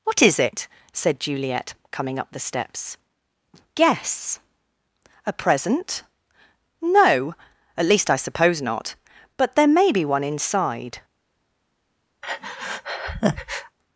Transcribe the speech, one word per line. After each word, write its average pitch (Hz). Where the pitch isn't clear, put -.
"What -
is 214
it?" -
said 151
Juliet, 135
coming 135
up -
the -
steps. -
"Guess!" -
"A 202
present?" 185
"No; 233
at 170
least 190
I 147
suppose 165
not; 113
but 262
there 294
may 339
be 190
one 139
inside." 143